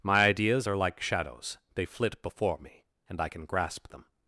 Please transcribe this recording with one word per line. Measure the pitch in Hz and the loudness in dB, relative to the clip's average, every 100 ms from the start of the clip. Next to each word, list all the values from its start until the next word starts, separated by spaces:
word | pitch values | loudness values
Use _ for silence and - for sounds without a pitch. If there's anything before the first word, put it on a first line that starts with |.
My | 101 101 | 4 6
ideas | 104 101 107 131 107 | 6 4 2 2 0
are | 98 | 0
like | 92 - | 0 -2
shadows; | - 95 73 60 - - _ | -2 -2 -2 -8 -14 -14 _
they | - 90 | -6 -6
flit | - 113 - | -2 -4 -2
before | 87 - 104 80 | -12 -2 -2 -2
me, | - - _ _ _ | -10 -20 _ _ _
and | 85 | -6
I | 80 | -6
can | 85 | -6
grasp | 78 92 82 - - | -4 -2 -2 -6 -16
them. | - - _ | -20 -20 _